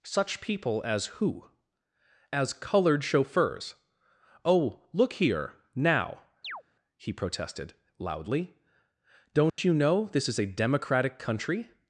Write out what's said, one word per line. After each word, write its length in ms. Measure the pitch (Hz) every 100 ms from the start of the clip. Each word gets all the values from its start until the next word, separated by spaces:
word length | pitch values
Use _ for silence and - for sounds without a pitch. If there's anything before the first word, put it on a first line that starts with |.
"Such 380 | - - 196 -
people 400 | - 202 123 110
as 340 | 117 107 - -
who?" 340 | 202 - - _ _ _ _ _ _ _ _
"As 200 | 143 135
coloured 500 | - - 202 180 147
chauffeurs." 720 | 139 143 135 - 117 60 - - _ _ _ _ _ _
"Oh, 440 | 165 180 135 - _
look 200 | 175 254
here, 400 | - 160 82 71 - _
now!" 480 | 123 160 143 90 - _ _ - - _ _ _ _
he 160 | -
protested, 600 | 95 92 - 80 - 73 _ _ _
loudly. 560 | 90 78 85 143 180 _ _ _ _ _ _ _ _
"Don't 300 | 156 160 -
you 100 | 180
know 360 | 160 147 190 214
this 160 | 143 -
is 100 | 117
a 80 | 104
democratic 760 | 95 113 139 - 131 131 -
country?" 500 | - 110 - 196 233 _